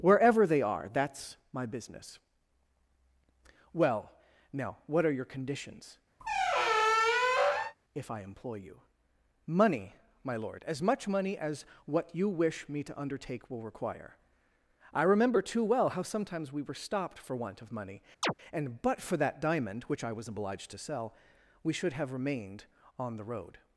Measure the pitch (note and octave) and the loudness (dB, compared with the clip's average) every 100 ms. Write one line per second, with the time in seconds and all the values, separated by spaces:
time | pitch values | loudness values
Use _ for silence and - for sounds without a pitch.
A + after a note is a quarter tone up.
0 | E3 G#3 A#3 A3+ F#3+ D3+ G#2+ F2+ F#2+ C3 | 8 8 8 8 6 6 4 0 0 2
1 | C#3+ - - - _ C3+ B2 A#2+ - - | 0 -2 -14 -16 _ -6 -4 -6 -10 -14
2 | - - _ _ _ _ _ _ _ _ | -16 -20 _ _ _ _ _ _ _ _
3 | _ _ _ _ - _ _ E3+ D#3 G#2+ | _ _ _ _ -20 _ _ 2 4 4
4 | F2+ - _ _ _ C#3 A#2 - - D#3 | -4 -20 _ _ _ -4 -4 -6 0 2
5 | D#3+ C3 C3 C3 C3 C#3 - - - - | 4 2 -4 -8 -6 -6 -8 -14 -20 -20
6 | _ _ A#5 G#5 F5+ C5 A#4+ A4 A4 A4 | _ _ -4 0 2 2 2 4 4 4
7 | A4+ A#4+ B4 C5 C#5+ C#5+ A5+ - _ C#3+ | 4 4 2 4 2 2 -6 -12 _ -12
8 | - A2 G2 G2+ B2+ G#2+ F#2 - _ _ | -8 -10 -10 -10 -10 -10 -12 -20 _ _
9 | _ _ _ _ - E3+ A3 C3 F#2+ - | _ _ _ _ -2 4 4 4 -6 -18
10 | _ _ C3+ A2+ G#2+ F#2 - D3 F#3 C4+ | _ _ -6 -4 -4 -8 -6 0 0 0
11 | G3+ G3 F#3+ G3+ D3+ D3 - - - D#3 | 0 -2 -2 -4 -6 -6 -10 -18 -2 -2
12 | - E3 G3+ E3 E3 D#3 - D3 C#3 - | -2 -2 0 2 0 0 -8 -6 -6 -8
13 | C#3+ C#3 - B2 - A#2+ A2 - A2+ F2+ | -6 -6 -6 -10 -8 -10 -10 -6 -6 -6
14 | - - _ _ _ _ _ _ - C#3 | -14 -20 _ _ _ _ _ _ -6 2
15 | E3+ G#3 B3 A#3 - A#3 G#3+ B3 E3 E3 | 4 6 6 4 2 0 2 4 4 2
16 | F3 A3 G3+ F3 C#3+ D3 C#3+ C#3 - G#3 | -4 -4 -4 -6 -6 -6 -6 -10 -4 -4
17 | F3 - - B2+ A2 G2 A2 A2+ F#2+ G2+ | -4 -8 -8 -6 -6 -8 -10 -8 -8 -12
18 | - - - - - E3 C#3 A#2 B3 C4 | -18 -4 -2 -2 -6 -4 -4 0 0 0
19 | - E3+ C#3+ - D#3 E3 G#2+ A2 - D3 | -2 2 2 2 0 2 0 -4 -4 -4
20 | A#2 A2 A2+ G#2+ G2+ G2 - G2+ - C#3+ | -4 -6 -6 -6 -4 -6 -10 -12 -8 -6
21 | A2 - - _ _ _ D#3+ D3+ F3+ B2+ | -6 -10 -20 _ _ _ -4 -2 -2 -2
22 | C#3 C3 C#3 C3+ G2 G#2 - _ - - | -4 -2 -2 -4 -6 -14 -18 _ -18 -8
23 | B2 A2 G#2 A2+ F2 - _ | -6 -6 -6 -8 -8 -16 _